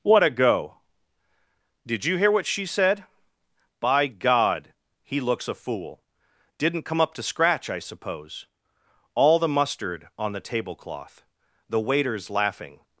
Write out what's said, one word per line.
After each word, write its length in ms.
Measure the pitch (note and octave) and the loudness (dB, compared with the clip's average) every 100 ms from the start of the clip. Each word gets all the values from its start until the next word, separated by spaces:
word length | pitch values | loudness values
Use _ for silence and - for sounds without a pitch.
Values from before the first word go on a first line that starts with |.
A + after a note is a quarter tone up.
What 200 | G3+ G#3+ | 6 6
a 60 | E3+ | 6
go! 480 | A#2+ B2+ G2 D2+ - _ _ _ _ _ _ _ _ _ _ | 4 4 4 -2 -14 _ _ _ _ _ _ _ _ _ _
Did 200 | A2+ A2+ | -8 -4
you 120 | C#3+ F3+ | -2 0
hear 140 | G#3 | 2
what 140 | G#3 | 2
she 200 | - - | 0 -6
said? 400 | F#3+ - F#3+ G#3 - _ _ _ _ _ _ _ | -4 0 2 0 -6 _ _ _ _ _ _ _
By 280 | A#2+ C#3 C#3+ | 0 2 0
God, 680 | G2+ B2 B2 G#2+ E2 D2 _ _ _ | 0 2 4 4 0 -8 _ _ _
he 180 | _ C#3 | _ -4
looks 260 | B2 A#2+ - | -2 -2 -4
a 60 | |
fool! 480 | - - G#2+ D#2+ D2+ _ _ _ _ _ _ | -8 -6 -6 -8 -14 _ _ _ _ _ _
Didn't 260 | D#3+ E3+ | -2 -2
come 160 | - D#3+ | -4 0
up 140 | D#3+ | 0
to 80 | - | -2
scratch, 460 | - - E3+ D#3 - | -10 0 0 0 -6
I 100 | F#2 | -8
suppose. 640 | - E2 G2+ D#2+ D2+ - - _ _ _ _ _ _ | -8 -12 -10 -10 -12 -18 -20 _ _ _ _ _ _
All 240 | - C#3+ E3 | 2 4 4
the 80 | D#3+ | 2
mustard 600 | C#3+ C#3 - G2 E2+ - - | 0 -2 -4 -8 -8 -12 -8
on 140 | G#2+ | -6
the 80 | G2+ | -6
tablecloth. 840 | - A#2 F#2 E2+ F2+ D2 C#2+ _ _ _ _ _ _ | -6 -6 -6 -12 -10 -12 -12 _ _ _ _ _ _
The 100 | A2+ | -4
waiters 500 | A2 C#3+ C3 A2 F#2 | 0 0 -2 -4 -4
laughing." 520 | G2+ G#2 - D2 D2 _ _ | -2 -2 -4 -16 -18 _ _